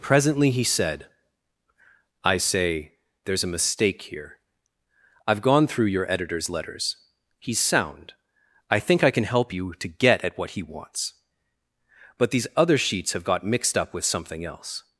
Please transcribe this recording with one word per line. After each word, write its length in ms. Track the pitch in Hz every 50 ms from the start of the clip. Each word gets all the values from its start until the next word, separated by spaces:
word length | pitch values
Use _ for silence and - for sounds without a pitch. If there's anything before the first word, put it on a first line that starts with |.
Presently 480 | - - 135 143 139 151 147 143 143 139
he 140 | 123 127 117
said: 440 | - - - 95 80 73 73 - _ _ _ _ _ _ _ _ _ _ _ _ _ _ _ _ _ _ _ _ _ _ _ -
'I 140 | 92 95
say, 560 | 90 - - - 95 90 85 82 78 76 78 _ _ _ _ _ _ _
there's 180 | - 95 92 -
a 120 | 90 87
mistake 460 | 82 - - - - 110 101 87 -
here. 380 | - - - 76 73 73 - _ _ _ _ _ _ _ _ _ _ _ _ _ _ _ _ _ _
I've 160 | - 107 104 -
gone 240 | 131 139 151 156
through 260 | 147 - - 113 101 95
your 180 | 92 92 90
editor's 380 | 92 90 90 80 85 82 80 -
letters. 480 | 87 80 76 - - - - - - _ _ _ _ _ _ _ _ _
He's 200 | - - 117 -
sound; 540 | - - 180 135 92 76 71 71 - - - _ _ _ _ _ _ _ _ _ _ _
I 80 | 107 107
think 240 | - - 180 175 -
I 80 | 139
can 140 | - 131 110
help 280 | 95 123 123 123 -
you 240 | 90 90 92 92 87
to 140 | _ - 90
get 360 | 80 _ - 127 110 -
at 140 | - 90 -
what 140 | - 90 85
he 120 | - 101
wants. 520 | 85 76 78 80 - - _ - - - _ _ _ _ _ _ _ _ _ _ _ _ _ _ _ _ _ - - - _ -
But 120 | 120 113
these 160 | - 123 110 - _ -
other 180 | 165 170 156
sheets 380 | 131 - - 110 92 85 - -
have 100 | 95 90
got 220 | - 92 87 -
mixed 320 | 101 117 120 - - - 101
up 160 | 85 - -
with 100 | 87 -
something 400 | - - 90 82 - 82 80 85
else. 400 | 82 73 - - - - - _ _ _